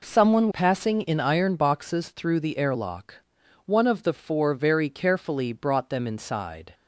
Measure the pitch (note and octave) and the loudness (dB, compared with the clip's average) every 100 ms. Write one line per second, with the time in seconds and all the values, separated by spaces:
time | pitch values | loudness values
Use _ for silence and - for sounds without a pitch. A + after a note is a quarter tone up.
0 | - A#3 G#3+ A3+ A3 - F3+ F#3+ A3 G#3+ | 2 4 6 4 2 2 2 2 0 -2
1 | - D#3 C3+ D#3+ F#3+ E3+ C#3+ C#3+ - E3+ | -2 0 2 2 0 2 0 0 -2 -6
2 | E3 - E3 E3 D#3 C#3 C#3+ B2 G2 F2+ | -6 -8 -2 -2 -2 -2 -2 -2 -6 -8
3 | - - _ _ _ _ - G#3 A#3+ G#3 | -14 -20 _ _ _ _ -2 2 2 0
4 | E3+ D#3 - D#3 D3 C3+ D3+ D#3+ D3+ - | -2 -4 -4 0 0 2 2 2 0 -2
5 | F#3 F#3 - C#3+ B2 A#2 C#3+ C3+ - C3 | 0 0 -2 -4 -4 -4 0 0 0 -4
6 | A#2+ G#2+ - A2+ F2+ D#2+ E2 - | -4 -6 -6 -6 -6 -12 -18 -20